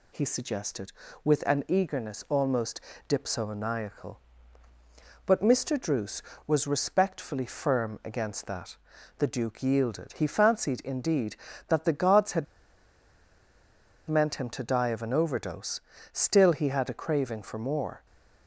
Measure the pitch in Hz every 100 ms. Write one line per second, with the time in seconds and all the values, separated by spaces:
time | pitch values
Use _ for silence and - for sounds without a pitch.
0 | _ - 143 - 123 101 - - 98 -
1 | - - 151 147 - 143 - 185 180 135
2 | 110 104 - 143 135 127 113 - - -
3 | _ 143 - - 107 104 107 117 107 -
4 | 98 98 _ - - - - - - -
5 | - - - 185 214 254 - 294 - 131
6 | 104 - - - - 151 143 139 - -
7 | 185 - - 135 123 - - 127 110 107
8 | - 120 110 - - 92 - - _ -
9 | - - 135 123 117 - 131 139 123 104
10 | - - 151 - 214 226 - 123 - 131
11 | 151 156 107 - - - - 160 - 147
12 | 180 208 202 175 143 _ _ _ _ _
13 | _ _ _ _ _ _ _ _ _ _
14 | - 156 151 - 123 - 117 127 123 110
15 | 113 135 165 131 95 85 - - _ -
16 | - - - 202 185 156 143 139 127 120
17 | - 147 127 110 - 110 120 151 101 -
18 | _ _ _ _